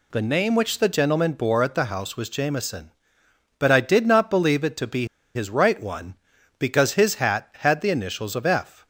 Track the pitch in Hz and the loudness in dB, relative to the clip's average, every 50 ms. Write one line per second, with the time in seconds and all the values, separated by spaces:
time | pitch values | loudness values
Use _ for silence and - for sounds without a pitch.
0 | _ _ - 113 110 110 143 175 196 220 233 233 220 - - - 220 202 - - | _ _ -4 -4 -2 0 0 0 0 2 0 0 0 -2 -2 -2 -2 0 2 0
1 | 143 147 151 160 170 170 143 - 120 113 113 117 123 131 - 165 139 107 101 95 | 2 2 2 0 0 -2 -2 -2 0 0 2 2 2 0 0 -4 -4 -2 -4 -8
2 | 98 - - - 113 - - - 139 147 143 127 - - - 87 78 - _ _ | -8 -8 -8 -8 -10 -8 -6 -6 -4 -4 -4 -4 -6 -8 -10 -12 -14 -16 _ _
3 | _ _ _ _ _ _ _ _ _ _ _ _ 143 135 135 131 120 - 185 233 | _ _ _ _ _ _ _ _ _ _ _ _ 4 4 4 4 4 4 2 2
4 | 226 226 226 220 220 220 202 185 175 156 147 143 151 151 156 - 127 117 - 127 | 4 4 4 4 4 2 0 2 2 2 2 2 0 -4 -4 -4 -8 -4 -2 -4
5 | 123 113 _ _ _ _ _ 123 104 98 104 135 180 226 220 - 110 98 - - | -4 -4 _ _ _ _ _ -8 -6 -2 0 2 2 2 2 -2 -8 -10 -8 -10
6 | 82 90 95 _ _ _ _ _ _ _ _ _ 135 127 - 139 139 127 - 196 | -12 -14 -18 _ _ _ _ _ _ _ _ _ -4 0 2 2 2 2 4 2
7 | 208 214 - - 131 113 101 113 - _ _ - - 147 156 156 - 202 185 131 | 2 2 2 -2 0 0 0 -2 -6 _ _ -2 0 0 0 2 0 -2 -2 -2
8 | 98 92 - - 110 104 98 127 113 170 185 123 - - _ _ _ | -4 -6 -8 -8 -8 -6 -6 -4 -2 0 -2 -2 -4 -8 _ _ _